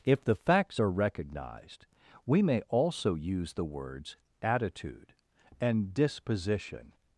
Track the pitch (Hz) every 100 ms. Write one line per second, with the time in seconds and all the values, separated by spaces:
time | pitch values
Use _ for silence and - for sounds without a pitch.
0 | - 131 - 107 - 185 190 - 104 90
1 | 104 - 73 71 64 57 - - - _
2 | _ - - 165 190 117 - 117 165 -
3 | 110 82 80 95 85 - 82 71 67 67
4 | - - _ _ 110 120 101 - 76 -
5 | - _ _ _ _ - 120 113 98 95
6 | 147 - - 107 90 104 - 58 58 _
7 | _